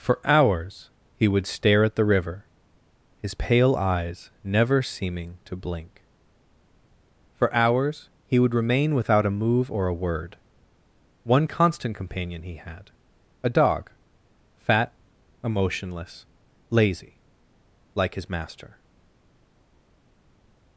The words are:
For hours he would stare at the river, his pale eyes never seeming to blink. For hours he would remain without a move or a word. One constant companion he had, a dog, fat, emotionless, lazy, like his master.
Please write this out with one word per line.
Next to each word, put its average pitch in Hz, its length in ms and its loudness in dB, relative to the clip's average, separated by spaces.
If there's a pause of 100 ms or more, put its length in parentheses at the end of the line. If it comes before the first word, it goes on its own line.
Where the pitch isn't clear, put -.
For - 240 -2
hours 104 640 0 (240)
he 110 140 2
would 98 180 2
stare 104 380 2
at 110 120 0
the 107 140 2
river, 95 400 0 (680)
his - 180 -8
pale 123 400 2
eyes 90 560 -4 (120)
never 117 380 2
seeming 87 640 -8
to - 100 -10
blink. 87 500 -10 (1300)
For - 220 -2
hours 123 560 0 (160)
he 123 140 2
would 123 160 2
remain 131 400 0
without 107 320 2
a 101 100 -2
move 120 320 0
or 98 160 -2
a 90 80 -2
word. 85 460 -6 (840)
One 139 260 2
constant 160 480 0
companion 87 460 -8
he 85 140 -10
had, - 340 -16 (540)
a 123 60 0
dog, 120 420 0 (640)
fat, - 400 0 (480)
emotionless, 95 840 -4 (460)
lazy, 107 480 0 (720)
like 92 220 -2
his 90 160 -10
master. - 500 -10 (2000)